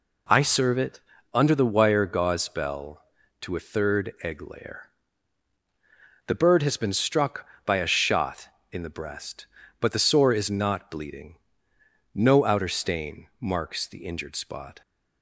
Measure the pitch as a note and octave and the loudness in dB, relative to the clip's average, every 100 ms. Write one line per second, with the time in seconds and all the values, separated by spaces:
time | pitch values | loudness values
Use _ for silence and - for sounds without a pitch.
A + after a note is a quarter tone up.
0 | _ _ - A2 C#3+ - B2+ B2 C3 - | _ _ 2 2 4 2 2 0 -4 -8
1 | _ _ _ A#2+ D3 C#3+ B2 G#2 G#2+ G#2 | _ _ _ 2 4 4 4 4 4 4
2 | F#2+ F#2 F2 F2 - E2 D2 C#2+ C#2+ D2+ | 2 0 0 0 -4 -4 -6 -6 -12 -18
3 | _ _ _ _ - E2+ - G#2+ G2+ G#2 | _ _ _ _ -8 -8 -4 -2 0 0
4 | G2 - F2 D#2 D#2 - - - - _ | -4 -8 -10 -10 -14 -16 -16 -16 -20 _
5 | _ _ _ _ _ _ _ _ _ _ | _ _ _ _ _ _ _ _ _ _
6 | - _ - G#2+ E3+ F3+ C#3+ - G#2 G2 | -20 _ -6 2 6 6 4 0 -2 -2
7 | - D#3+ C#3 - - - - G2 E2+ - | 0 0 -2 -4 -18 -8 -2 0 0 0
8 | - F#2+ C#2 - - _ _ F#2 D#2+ D#2 | 2 0 0 -6 -20 _ _ -10 -10 -10
9 | D2+ C#2 - - - - - _ A#2 G#2+ | -12 -12 -16 -16 -20 -20 -20 _ -2 2
10 | - D3+ C3+ G#2+ G2+ G2+ G#2 F#2+ _ D#2 | 2 4 4 2 -2 0 0 -2 _ -10
11 | D2 C#2+ D2+ D#2+ _ _ _ _ _ _ | -10 -12 -16 -20 _ _ _ _ _ _
12 | _ - A#2+ C#3 A2 G#2 F2+ - - E2+ | _ 2 6 6 4 0 0 -4 -4 -4
13 | D2+ - E2+ _ G#2+ F2+ D#2 - - - | -6 -12 -20 _ -4 -4 -4 -8 -8 -10
14 | F#2 E2 C#2+ - - D2 C#2 - _ _ | -10 -10 -8 -10 -10 -12 -12 -20 _ _
15 | _ _ | _ _